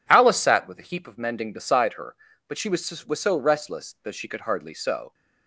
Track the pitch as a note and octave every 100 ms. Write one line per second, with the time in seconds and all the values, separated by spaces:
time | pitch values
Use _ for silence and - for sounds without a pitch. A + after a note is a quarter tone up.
0 | _ G3 B3+ F#3 C#3 G#2+ - F2+ - -
1 | - A2 A#2 A#2 A2 G#2+ - C3 A2+ -
2 | B1+ _ _ _ _ D3 G#3+ F3 - E3
3 | - D3+ G#3 E3+ C3 D3 - D#2+ - -
4 | - F#2+ - A2 A2+ F#2+ D#2 D#2+ - C2+
5 | A#1+ _ _ _